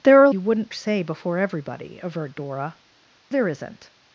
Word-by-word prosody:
"There 275 -1 +11
are 280 - +10
you 190 - -2
wouldn't 220 +2 0
say 210 -3 -1
before 175 +1 -4
everybody," 180 -7 -5
averred 160 -6 -7
Dora. 140 +1 -7 0.5
"There 265 -7 +1
isn't." 150 -5 -9
180 Hz, 160 wpm, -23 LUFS, 155-215 Hz, 0.5 s, There